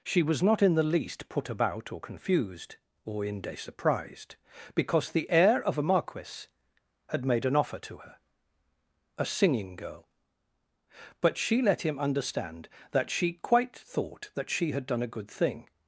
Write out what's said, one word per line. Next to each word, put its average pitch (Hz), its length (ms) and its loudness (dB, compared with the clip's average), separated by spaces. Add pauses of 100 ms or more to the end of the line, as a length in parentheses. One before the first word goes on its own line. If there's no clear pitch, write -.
She - 200 2
was 151 200 2
not 214 180 4
in 185 140 6
the 160 80 4
least 156 460 -2
put - 200 -2
about 110 420 -2
or 87 100 -8
confused, 101 760 -4 (280)
or 104 200 -4
inde 95 320 -6
surprised, - 800 -4 (400)
because 139 360 2
the 160 180 0
heir 190 340 6
of 165 140 0
a 147 60 0
marquis - 640 -2 (640)
had 131 160 -2
made 123 200 2
an 131 100 2
offer 147 240 2
to - 180 -14
her - 200 -20 (1000)
a 135 80 0
singing 107 500 2
girl; 82 320 -10 (1120)
but 165 180 2
she 240 240 2
let 214 200 2
him 151 180 -2
understand 120 680 -4 (220)
that 127 200 0
she 175 220 -2
quite 240 420 2
thought - 580 -6
that 135 160 -6
she 160 220 -2
had 131 160 -4
done 120 160 0
a 123 40 -4
good 110 220 -10
thing. 120 400 -4 (180)